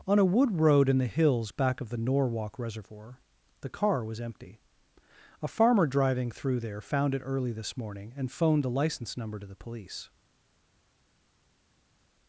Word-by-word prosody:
"On 200 +1 +4
a 200 - +6
wood 210 - +3
road 145 -3 +6
in 135 - +4
the 130 - +2
hills 125 -6 +2
back 130 -2 0
of 120 - -8
the 120 - -5
Norwalk 120 -2 -1
reservoir. 110 0 -10 0.4
The 135 - -7
car 195 - 0
was 110 0 -7
empty. 115 -3 -11 0.8
A - - -1
farmer 225 -1 +5
driving 130 -3 +1
through 125 +1 -3
there 105 -2 -7
found 140 +4 -1
it 135 - -2
early 135 -2 -2
this 110 +2 -7
morning 105 -1 -9
and 130 -2 -5
phoned 155 -4 +2
the 130 - -2
license 135 -3 -2
number 105 -3 -7
to 100 - -13
the 100 - -16
police." 115 -5 -11
130 Hz, 165 wpm, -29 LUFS, 115-140 Hz, 0.8 s, a